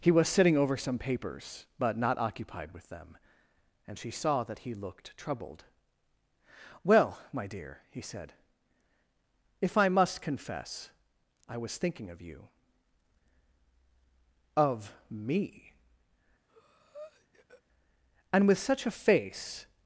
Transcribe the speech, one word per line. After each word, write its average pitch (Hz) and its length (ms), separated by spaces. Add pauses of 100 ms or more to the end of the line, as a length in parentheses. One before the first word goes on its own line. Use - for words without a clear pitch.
He 175 100
was 165 160
sitting 175 300
over 139 200
some 127 200
papers, 107 680 (100)
but 113 180
not 120 220
occupied 101 560
with 85 160
them, 80 280 (680)
and - 120
she 120 120
saw 139 340
that 107 160
he 120 120
looked 101 460
troubled." 104 460 (1200)
Well, 170 340 (160)
my 113 120
dear," 82 440
he 127 100
said," 90 320 (1300)
if 190 140
I 202 140
must 185 320
confess, - 680 (640)
I 120 80
was 117 180
thinking 147 320
of 87 140
you."." 85 260 (2000)
Of 120 380 (160)
me! 120 640 (2500)
And 196 120
with 196 120
such - 280
a 226 60
face - 760 (180)